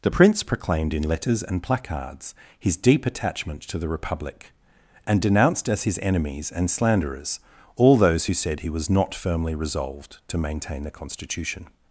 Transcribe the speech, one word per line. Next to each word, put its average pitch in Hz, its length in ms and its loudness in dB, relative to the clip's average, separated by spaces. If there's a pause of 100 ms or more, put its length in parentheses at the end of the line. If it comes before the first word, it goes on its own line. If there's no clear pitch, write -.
The 98 80 2
prince 208 340 6
proclaimed 80 500 -2
in 76 100 0
letters 92 400 0
and 92 180 -4
placards 73 720 -6 (240)
his 92 200 -2
deep - 280 4
attachment 85 580 -6
to - 160 -8
the 80 100 -4
Republic, 76 640 -8 (520)
and 104 160 2
denounced 113 480 4
as 107 140 -2
his 95 180 -2
enemies 76 500 -2
and 90 200 -2
slanderers 78 680 -2 (340)
all 127 220 8
those 85 300 4
who 98 80 -2
said 78 280 -4
he 80 80 -6
was 78 200 -4
not 95 260 2
firmly 82 400 -2
resolved 71 640 -8 (100)
to - 80 -6
maintain 76 460 -4
the 76 80 -8
constitution. 85 760 -10 (240)